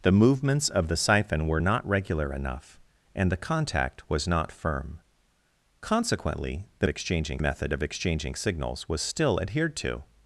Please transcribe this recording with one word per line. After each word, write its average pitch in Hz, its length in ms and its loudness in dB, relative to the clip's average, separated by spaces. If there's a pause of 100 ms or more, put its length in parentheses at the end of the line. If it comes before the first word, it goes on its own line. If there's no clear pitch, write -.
The 92 80 6
movements 135 580 6
of 87 180 2
the 82 100 0
siphon 85 500 2
were 80 140 2
not 98 260 2
regular 87 480 0
enough, 69 460 -8 (340)
and 95 160 2
the 90 80 0
contact 143 720 -2
was 80 180 0
not 85 240 0
firm. 71 480 -4 (840)
Consequently 78 840 -2 (140)
the - 80 2
exchanging - 520 -2
method 71 340 0
of 71 120 -2
exchanging 73 520 -2
signals 69 540 -4
was 78 120 -2
still 135 400 0
adhered 147 360 -2
to. 60 260 -4 (240)